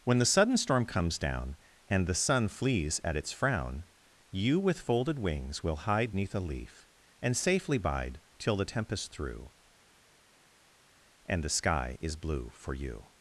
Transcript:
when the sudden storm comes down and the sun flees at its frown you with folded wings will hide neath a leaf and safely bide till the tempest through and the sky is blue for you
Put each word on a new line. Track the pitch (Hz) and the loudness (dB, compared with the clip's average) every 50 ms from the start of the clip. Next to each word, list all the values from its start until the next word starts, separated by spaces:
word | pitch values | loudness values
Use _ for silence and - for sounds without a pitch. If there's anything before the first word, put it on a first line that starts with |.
| - | 4
when | 123 123 | 4 4
the | 123 120 | 6 6
sudden | - - 190 208 233 262 | 6 6 6 6 6 4
storm | 220 - - 139 123 117 | 2 4 4 4 2 2
comes | - - 92 85 82 - | 2 0 0 0 0 0
down | - 82 71 65 62 64 65 69 - - - - _ _ | 0 -2 -2 0 -2 -4 -6 -8 -12 -16 -20 -20 _ _
and | - 101 95 90 | 0 2 2 4
the | 85 87 | 2 2
sun | - - - 139 127 113 | 0 2 2 4 2 2
flees | 101 - - 120 135 127 95 76 76 - - - | 0 -2 -2 0 2 2 2 0 0 -2 -2 -2
at | 82 76 | -2 -2
its | 76 - - | -2 -4 -4
frown | - - 127 135 131 85 64 62 64 71 87 - _ _ _ _ _ _ _ _ | -4 0 0 0 0 0 -2 -4 -6 -8 -10 -12 _ _ _ _ _ _ _ _
you | - 95 101 123 147 185 | -4 0 2 2 2 4
with | 196 190 165 | 2 0 0
folded | - - - 120 117 131 160 160 139 | 0 0 0 0 2 2 0 -2 0
wings | 104 87 76 71 65 65 71 - | 0 -2 -2 -2 -4 -6 -8 -4
will | - 85 78 78 - | -2 -2 -2 -2 0
hide | 107 104 107 120 113 | 0 2 2 0 0
neath | 101 95 98 92 - | 0 -2 -2 -2 -2
a | 101 | -4
leaf | 90 80 69 62 57 - - - - _ _ _ _ _ _ _ | -4 -4 -6 -8 -10 -12 -18 -20 -20 _ _ _ _ _ _ _
and | - 127 123 | -2 -2 -2
safely | - - 180 185 190 - - 143 120 | 0 2 2 0 0 0 0 -2 0
bide | 92 87 69 67 64 62 64 - _ _ _ _ | 0 0 0 0 -4 -6 -8 -12 _ _ _ _
till | - 117 107 | 0 0 2
the | 98 | 2
tempest | 98 - - 117 107 - 110 - - - | 0 -2 -2 -4 -4 -4 -4 -6 -6 -10
through | - - 76 64 57 55 62 65 _ _ _ - _ _ _ _ _ _ _ _ _ _ _ _ _ _ _ _ _ _ _ _ _ _ _ _ _ _ - _ _ _ - | -8 -8 -6 -6 -6 -10 -14 -16 _ _ _ -20 _ _ _ _ _ _ _ _ _ _ _ _ _ _ _ _ _ _ _ _ _ _ _ _ _ _ -20 _ _ _ -4
and | - 101 85 76 | -2 -2 -2 0
the | 76 | -2
sky | - - - 95 82 73 64 64 64 - | -2 0 2 2 2 2 0 -4 -6 -6
is | - 80 76 | -6 -6 -6
blue | 76 - 80 78 65 60 57 - | -4 -4 -4 -2 -2 -4 -8 -14
for | - - - 67 | -12 -8 -8 -6
you | 67 69 65 55 - - - _ _ | -6 -6 -8 -8 -10 -14 -20 _ _